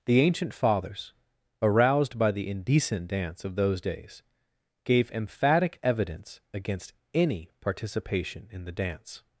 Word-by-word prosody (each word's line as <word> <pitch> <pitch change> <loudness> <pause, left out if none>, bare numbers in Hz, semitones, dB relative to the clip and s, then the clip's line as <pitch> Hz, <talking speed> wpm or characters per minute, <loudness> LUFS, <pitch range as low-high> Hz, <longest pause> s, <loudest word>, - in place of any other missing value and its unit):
The 120 +1 +6
ancient 175 +4 +3
fathers, 100 -5 0 0.5
aroused 125 +5 +4
by 110 -2 +4
the 100 -1 -5
indecent 100 - +1
dance 90 -1 -5
of 95 -1 -6
those 100 -2 +1
days, - - -8 0.6
gave 125 -1 +3
emphatic 145 - +2
evidence 105 -6 -2
against 100 -2 -6 0.2
any 140 - +1
participation 105 -4 -4
in 95 -2 -12
the 90 - -9
dance. 90 -2 -7
105 Hz, 130 wpm, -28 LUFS, 95-125 Hz, 0.6 s, The